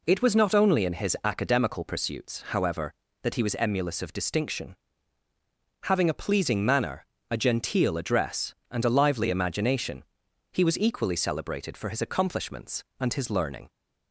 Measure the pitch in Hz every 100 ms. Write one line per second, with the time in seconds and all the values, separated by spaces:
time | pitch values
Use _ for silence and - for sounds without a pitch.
0 | - 190 247 208 208 208 208 139 92 85
1 | 98 - 107 95 90 123 120 - - 82
2 | - 69 - - - 107 90 82 76 _
3 | _ _ 120 127 107 - 110 95 87 -
4 | 85 - - 156 156 - 71 - _ _
5 | _ _ _ _ _ _ _ _ - 185
6 | 175 - - 202 165 104 107 139 90 67
7 | _ _ _ 117 127 117 - 196 123 82
8 | - 117 73 - - _ _ 120 117 127
9 | 147 127 95 90 90 95 110 135 - 67
10 | - _ _ _ _ - 170 - 226 -
11 | 98 87 98 78 78 71 78 71 104 113
12 | 117 - 190 185 - 60 - - - _
13 | 123 143 120 101 76 62 - _ _ _
14 | _